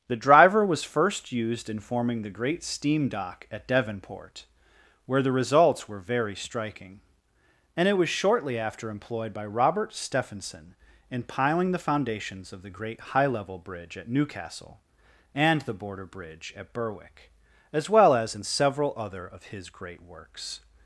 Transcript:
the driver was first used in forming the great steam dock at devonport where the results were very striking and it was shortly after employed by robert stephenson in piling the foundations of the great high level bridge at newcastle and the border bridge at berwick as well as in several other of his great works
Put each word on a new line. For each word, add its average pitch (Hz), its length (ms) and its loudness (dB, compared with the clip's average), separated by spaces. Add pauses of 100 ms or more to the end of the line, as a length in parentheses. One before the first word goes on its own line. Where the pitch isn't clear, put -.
the 123 80 -2
driver 160 500 8
was 165 180 0
first - 480 -2
used 117 380 -2
in 107 100 -4
forming 120 420 -2
the 104 80 -8
great 120 340 -4
steam 147 440 0
dock 95 440 -8
at 107 160 -12
devonport 107 800 -2 (600)
where 131 160 2
the 135 100 2
results 131 560 4
were 104 120 -12
very 107 360 -2
striking 101 680 -10 (760)
and 175 100 4
it 202 100 4
was 170 120 2
shortly 170 480 0
after 110 320 -6
employed 110 420 -6
by 107 140 -10
robert 135 480 0
stephenson 95 800 -6 (380)
in 123 120 -6
piling 165 480 0
the 180 140 -4
foundations 110 680 -4
of 92 120 -16
the 101 80 -14
great 110 280 -10
high 139 280 2
level 101 320 -6
bridge 85 360 -14
at 95 140 -12
newcastle 117 720 -4 (540)
and 156 260 2
the 120 120 -8
border 98 340 -10
bridge 80 500 -14
at 98 160 -16
berwick 104 580 -8 (400)
as 151 160 -2
well 190 280 8
as 113 180 -2
in 104 100 -10
several 143 540 0
other 95 300 -8
of - 160 -18
his 92 260 -14
great 87 320 -14
works - 600 -14 (240)